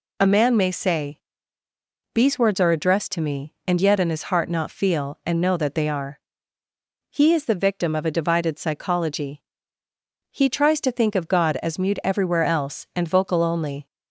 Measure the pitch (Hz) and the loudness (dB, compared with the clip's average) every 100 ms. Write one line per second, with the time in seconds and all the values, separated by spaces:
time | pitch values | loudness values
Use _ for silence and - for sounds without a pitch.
0 | _ _ 196 202 240 233 185 185 190 165 | _ _ 2 4 4 2 0 -2 -2 -2
1 | 143 147 _ _ _ _ _ _ _ _ | -4 -10 _ _ _ _ _ _ _ _
2 | _ - 269 - 226 196 175 160 180 202 | _ 0 2 2 0 2 2 2 2 0
3 | - - 151 143 143 _ - 175 196 196 | -2 -4 -4 -4 -8 _ -2 2 4 2
4 | 170 156 - 175 165 170 151 - 196 160 | 0 -2 -2 -2 -2 -4 -4 -2 0 0
5 | 139 151 - 165 180 175 147 - 151 147 | -4 -8 -4 0 0 0 -2 -2 -2 -4
6 | 139 139 _ _ _ _ _ _ _ _ | -6 -12 _ _ _ _ _ _ _ _
7 | _ - 302 330 - 190 196 - 165 156 | _ 2 4 4 0 0 0 0 -2 -2
8 | 160 151 160 170 170 147 165 151 - 175 | -2 -2 0 0 0 -4 -6 -6 -2 -2
9 | 165 147 143 143 _ _ _ _ _ _ | -2 -4 -8 -8 _ _ _ _ _ _
10 | _ _ _ - 269 - 294 311 262 247 | _ _ _ 0 0 2 2 2 -2 0
11 | 220 196 165 180 165 147 165 160 185 202 | 0 0 0 0 2 0 -4 -2 -2 -2
12 | 196 196 185 170 151 165 143 - - - | -2 -2 0 0 0 0 -4 -10 -8 -4
13 | 170 185 190 175 165 170 156 139 - _ | 0 0 2 0 0 0 -4 -6 -10 _
14 | _ | _